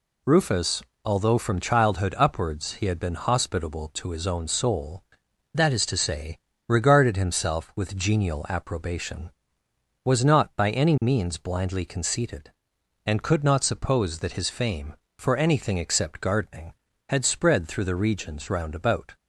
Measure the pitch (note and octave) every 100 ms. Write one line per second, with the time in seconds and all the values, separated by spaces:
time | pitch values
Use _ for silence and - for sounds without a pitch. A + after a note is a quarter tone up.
0 | _ _ - E3+ - F#2+ E2 - - _
1 | A2 G2+ A2 A#2 - F2+ - A#2+ A2 F2+
2 | G2 - D3 - E2+ D#2 - - G2+ E2+
3 | F2+ E2 - A#2+ - F#2 D#2+ D#2+ D#2 -
4 | F#2 E2 F#2 F2 D#2+ - B2+ F2+ C#2+ F2+
5 | _ _ _ _ _ D3 D#3 A#2 - F#2+
6 | - D2 D2+ - _ _ - A#2 B2 C#3+
7 | B2+ G2 F#2 - F#2+ D#2+ - - F#2+ G2
8 | F#2 G#2+ F#2+ D2 - F2+ - E2+ E2+ F2
9 | - E2 E2 _ _ _ _ _ _ _
10 | B2+ B2+ C#3 D3+ - - G#2 A#2 D#3+ D3+
11 | A#2 C3+ F2 D#2 - F2+ F#2 F#2+ F2 F#2
12 | E2+ - A#2+ D2+ - _ _ _ _ _
13 | - G#2+ - D#3+ C#3+ C3+ - G#2+ - C3
14 | F#2 E2 F2+ - F2+ - A#2+ E2 D2 -
15 | _ _ - B2 D#3+ C#3 - F#2 D#2+ -
16 | F2+ - F#2 G#2 - E2+ E2 - _ _
17 | - C#3 - - E3+ B2 E2 - F#2 F2+
18 | A2 G2+ - D2+ - F2+ D#2+ D#2 F2 D#2
19 | - -